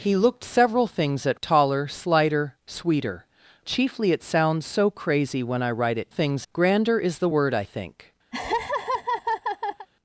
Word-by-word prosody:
He 200 Hz, -1 st, +2 dB
looked 240 Hz, +5 st, +3 dB
several 245 Hz, -1 st, +4 dB
things 140 Hz, -, -2 dB
at 130 Hz, -, 0 dB
taller, 145 Hz, -2 st, +3 dB
slighter, 155 Hz, -3 st, +1 dB
sweeter, 160 Hz, -5 st, -3 dB, 0.4 s
chiefly 240 Hz, -7 st, 0 dB
it -, -, -1 dB
sounds 160 Hz, -2 st, +1 dB
so 205 Hz, +10 st, +2 dB
crazy 145 Hz, -7 st, -1 dB
when 125 Hz, +1 st, -3 dB
I 120 Hz, -, 0 dB
write 115 Hz, 0 st, 0 dB
it 110 Hz, -, -7 dB
things 140 Hz, -6 st, -2 dB
grander 210 Hz, +6 st, +3 dB
is 180 Hz, -5 st, -2 dB
the 180 Hz, -1 st, +1 dB
word, 145 Hz, -5 st, +2 dB
I 100 Hz, -, -1 dB
think. -, -, -12 dB
155 Hz, 145 wpm, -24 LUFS, 140-195 Hz, 0.4 s, several